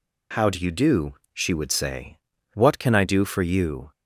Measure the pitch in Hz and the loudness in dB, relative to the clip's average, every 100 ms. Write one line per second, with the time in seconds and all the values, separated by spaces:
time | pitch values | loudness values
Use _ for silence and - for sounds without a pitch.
0 | _ _ _ - 107 85 90 85 151 107 | _ _ _ 0 0 0 -4 0 2 2
1 | 71 - _ - - 80 71 - 71 65 | -2 -10 _ -8 -4 -2 -2 -4 -4 -6
2 | 60 - _ _ _ 101 127 - 127 107 | -12 -20 _ _ _ 2 2 4 2 2
3 | 92 98 101 - 87 95 85 67 73 _ | 4 2 0 -2 0 0 0 -4 -12 _